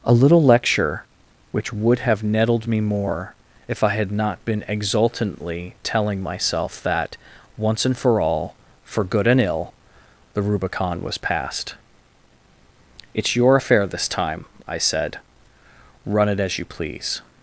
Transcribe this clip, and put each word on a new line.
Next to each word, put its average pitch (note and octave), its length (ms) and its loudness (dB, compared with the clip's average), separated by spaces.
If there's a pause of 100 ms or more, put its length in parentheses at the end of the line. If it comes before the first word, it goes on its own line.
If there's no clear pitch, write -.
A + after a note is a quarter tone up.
A - 60 4
little C#3+ 320 8
lecture G#2+ 600 4 (480)
which - 220 -4
would A2+ 260 2
have A2 240 0
nettled A2 460 2
me A2+ 120 0
more G2 540 -2 (340)
if A2+ 160 -2
I G#2 120 2
had G#2 160 -2
not G#2 340 -2
been G#2+ 220 -2
exultantly G2 1160 -2
telling G#2 380 -2
myself E2 640 -4
that, E2 340 -2 (400)
once G#2+ 280 -2
and C3 120 0
for A2+ 240 2
all, D#2+ 340 -2 (320)
for - 160 -4
good G2 240 0
and B2+ 140 4
ill, E2+ 320 -2 (600)
the G#2 80 -2
Rubicon F#2 600 -2
was F2+ 160 -6
passed. - 580 -6 (1400)
"It's - 220 -2
your B2+ 220 6
affair A#2+ 320 4
this F2+ 220 -6
time," E2+ 380 -4 (220)
I E2+ 100 -8
said; D#2+ 400 -4 (840)
"run G#2 240 2
it G2+ 120 -2
as F#2+ 180 -2
you F2 60 -6
please." - 580 -8 (220)